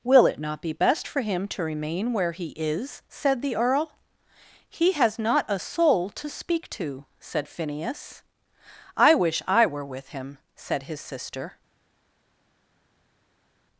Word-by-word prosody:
"Will 255 Hz, 0 st, +9 dB
it -, -, +1 dB
not 150 Hz, 0 st, -5 dB
be 165 Hz, -2 st, -2 dB
best 285 Hz, -, +2 dB
for 285 Hz, -, -1 dB
him 195 Hz, -5 st, -2 dB
to 195 Hz, -, -4 dB
remain 160 Hz, +9 st, -2 dB
where 180 Hz, -5 st, +1 dB
he 170 Hz, -1 st, -7 dB
is?" 160 Hz, -, -4 dB
said 270 Hz, -4 st, 0 dB
the 280 Hz, -4 st, -2 dB
Earl. 275 Hz, +6 st, +1 dB, 0.7 s
"He 355 Hz, +3 st, +3 dB
has 235 Hz, -, +2 dB
not 225 Hz, +2 st, +2 dB
a 200 Hz, -2 st, 0 dB
soul 235 Hz, -, +2 dB
to 295 Hz, +7 st, -7 dB
speak 335 Hz, +3 st, -3 dB
to," 140 Hz, -7 st, -6 dB
said 145 Hz, 0 st, -4 dB
Phineas. 160 Hz, -, -6 dB, 0.7 s
"I 320 Hz, -, +9 dB
wish 165 Hz, -, +2 dB
I 230 Hz, +4 st, +7 dB
were 145 Hz, -6 st, -4 dB
with 135 Hz, 0 st, -10 dB
him," 135 Hz, 0 st, -9 dB, 0.2 s
said 135 Hz, -, -3 dB
his 150 Hz, +1 st, -7 dB
sister. -, -, -8 dB
190 Hz, 150 wpm, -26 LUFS, -, 0.7 s, Will